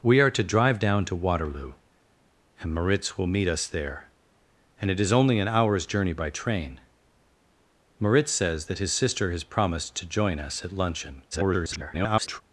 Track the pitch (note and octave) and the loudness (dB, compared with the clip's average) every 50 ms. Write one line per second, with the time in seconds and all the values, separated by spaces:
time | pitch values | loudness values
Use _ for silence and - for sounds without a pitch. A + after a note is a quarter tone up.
0 | - A#2 B2 C3+ C#3 C#3 - - G#2+ F2+ G2+ A2 A#2+ C3 B2+ G2+ A2 G#2 G2+ G2+ | 6 6 6 8 6 4 4 0 -2 2 4 4 4 4 4 2 2 2 2 2
1 | F#2 - F#2+ F2 F2+ F#2 F2 E2 D#2 D2+ C#2+ C#2 C2+ C2+ - _ _ _ _ _ | 0 -2 -4 -2 0 0 0 0 -2 -4 -6 -10 -12 -12 -14 _ _ _ _ _
2 | _ _ _ _ _ _ _ _ _ _ _ - - E2 D#2+ E2+ E2+ F#2 G2+ F#2+ | _ _ _ _ _ _ _ _ _ _ _ -8 -6 -4 -2 0 2 2 0 0
3 | - - - - F#2+ F2+ F#2 G2+ G2 F2+ E2 D#2+ - - - E2 D2 C#2+ C#2+ - | -2 -6 -4 -4 -2 0 0 0 0 0 -2 -2 -4 -6 -6 -6 -6 -6 -10 -12
4 | - _ _ _ _ _ _ _ _ _ _ _ _ _ _ _ G#2+ G2 F#2+ F#2+ | -16 _ _ _ _ _ _ _ _ _ _ _ _ _ _ _ -2 -2 0 0
5 | G#2 F#2 A2+ B2+ C3+ C3+ A#2+ G#2+ F#2+ G#2+ A2+ A2+ A#2 G#2+ G2+ F#2 E2 - - G2+ | 2 4 4 4 6 4 4 2 0 2 2 2 4 4 2 0 -2 -2 -2 0
6 | G2 F2+ E2 D#2+ D#2+ D2+ - - - A#2+ A2 F#2 D#2 C2+ C2 - - _ _ _ | 0 0 -2 -2 -6 -6 -6 -6 -4 -4 -4 -4 -4 -8 -12 -18 -20 _ _ _
7 | _ _ _ _ _ _ _ _ _ _ _ _ _ _ _ _ _ _ _ _ | _ _ _ _ _ _ _ _ _ _ _ _ _ _ _ _ _ _ _ _
8 | G#2+ G#2 A#2 D3 D3 - - - G2 F2 D#2+ D#2 D#2 - F#2 F#2 G2 E2+ - - | 2 4 4 4 4 2 -2 0 0 0 -2 -4 -6 -8 -4 -4 -2 -4 0 0
9 | C3+ B2 - - G#2 F2+ F2 E2+ - _ - A2+ G#2 F#2 E2 D#2 - - _ - | 0 0 0 -2 -2 -2 -2 -4 -8 _ 0 0 0 2 0 -4 -6 -8 _ -12
10 | F2+ E2+ - G#2+ G#2 G2 E2 D2 D2 C#2+ - - - F2 G2 F#2+ F#2 F2 E2+ - | -10 -4 -2 0 0 0 0 -2 -6 -8 -8 -8 -8 -8 -4 -2 -2 -2 -2 -6
11 | - D2+ C#2 C2+ - _ - E2 F#2+ G2 F2+ F#2 E2 - - - D2 - - D#2+ | -10 -12 -14 -18 -14 _ -4 0 0 2 2 0 -2 -4 -6 -10 -10 -8 -4 -4
12 | F#2+ A2+ G#2+ A2 - - - - _ _ | -2 0 0 0 0 -2 -10 -12 _ _